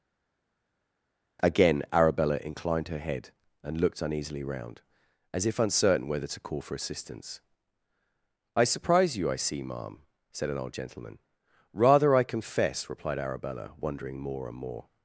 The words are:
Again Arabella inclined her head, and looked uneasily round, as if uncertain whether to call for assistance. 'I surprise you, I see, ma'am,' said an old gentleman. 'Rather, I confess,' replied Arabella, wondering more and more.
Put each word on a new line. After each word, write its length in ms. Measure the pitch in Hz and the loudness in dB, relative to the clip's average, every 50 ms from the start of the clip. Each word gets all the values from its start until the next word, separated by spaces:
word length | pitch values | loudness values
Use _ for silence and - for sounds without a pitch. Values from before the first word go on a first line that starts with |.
| _ _ _ _ _ _ _ _ _ _ _ _ _ _ _ _ _ _ _ _ _ _ _ _ _ _ _ - | _ _ _ _ _ _ _ _ _ _ _ _ _ _ _ _ _ _ _ _ _ _ _ _ _ _ _ 2
Again 420 | - 87 78 - 92 85 76 71 69 _ | 2 4 6 8 8 8 6 2 -2 _
Arabella 460 | - 85 82 80 73 - 78 73 73 | 4 6 6 6 6 4 0 2 0
inclined 520 | 71 - 76 76 - - 85 82 80 78 80 | -2 -4 -8 -10 -6 -2 -2 -2 -2 -2 -4
her 100 | 82 76 | -6 -6
head, 320 | 76 82 69 62 58 - _ _ _ _ _ _ | -4 -4 -6 -6 -8 -14 _ _ _ _ _ _
and 180 | - 73 78 80 | -8 -6 0 2
looked 220 | 87 85 - - | 2 0 0 -2
uneasily 400 | 80 76 78 76 73 76 73 71 | -4 -2 -2 -4 -4 -6 -8 -8
round, 400 | 69 69 69 64 58 58 55 - _ _ _ _ _ _ _ _ _ _ | -6 -6 -6 -6 -8 -10 -14 -18 _ _ _ _ _ _ _ _ _ _
as 140 | - 92 92 | -6 -2 -2
if 120 | 113 107 - | 0 0 0
uncertain 480 | 117 104 - - - 101 87 67 62 | 0 0 2 2 4 4 4 4 2
whether 200 | 71 73 73 67 | -2 -4 -4 -4
to 140 | 71 - - | -6 -10 -12
call 200 | - - 80 71 | -8 -8 -8 -8
for 140 | - - 73 | -6 -8 -10
assistance. 640 | 69 - - 73 - - - 60 55 - - - - _ _ _ _ _ _ _ _ _ _ _ _ _ _ _ _ _ _ _ _ _ _ _ | -8 -8 -8 -10 -10 -10 -12 -14 -14 -14 -16 -18 -18 _ _ _ _ _ _ _ _ _ _ _ _ _ _ _ _ _ _ _ _ _ _ _
'I 100 | 113 123 | 2 4
surprise 520 | 120 - 131 - - 175 180 190 170 127 | 4 2 -4 2 4 4 4 4 2 0
you, 140 | 101 82 71 | -2 -2 -2
I 60 | 67 | -2
see, 260 | 69 - - - 71 | -2 -4 -4 -4 -6
ma'am,' 380 | 65 65 62 60 55 52 50 - _ _ _ _ _ _ | -6 -8 -8 -8 -10 -10 -12 -16 _ _ _ _ _ _
said 180 | _ - 78 73 | _ -6 -4 -4
an 80 | 71 69 | -4 -4
old 140 | 64 64 - | -6 -8 -8
gentleman. 440 | - 65 62 - - 58 53 52 - _ _ _ _ _ _ _ _ _ _ | -10 -10 -10 -10 -14 -14 -14 -16 -18 _ _ _ _ _ _ _ _ _ _
'Rather, 420 | - 90 113 131 143 147 147 147 135 | -2 4 6 8 8 8 6 6 4
I 100 | 131 123 | 4 2
confess,' 640 | - - 113 - - - - 104 71 65 - - - | 2 -4 -6 -6 -2 0 0 0 0 0 -6 -8 -8
replied 280 | 64 - - 78 71 69 | -10 -6 -4 -4 -2 -2
Arabella, 540 | 69 67 65 62 - 69 65 58 50 50 - 76 | -4 -4 -6 -6 -6 -8 -8 -8 -10 -12 -10 -6
wondering 400 | 73 76 71 67 64 65 67 67 | -4 -4 -4 -4 -8 -8 -8 -8
more 280 | 69 69 67 67 64 60 | -6 -6 -6 -6 -8 -8
and 80 | 58 | -8
more. 320 | 64 64 64 60 57 - _ _ _ | -8 -8 -8 -8 -10 -12 _ _ _